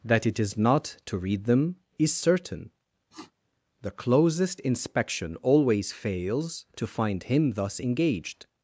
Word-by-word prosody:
That 115 0 +3
it 115 0 0
is 105 -1 -2
not 130 +8 +2
to 100 - -5
read 95 +2 -3
them 135 +9 +3 0.2
is 155 0 +4
certain: 170 +2 0 1.1
the - - -7
closest 170 +8 +2
inspection 115 -9 -2
always 125 -7 +3
fails 110 - -4
to 115 - -5
find 105 -6 -3
him 140 0 +2
thus 100 -1 -4
engaged. 125 - -2
120 Hz, 130 wpm, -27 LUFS, 105-155 Hz, 1.1 s, is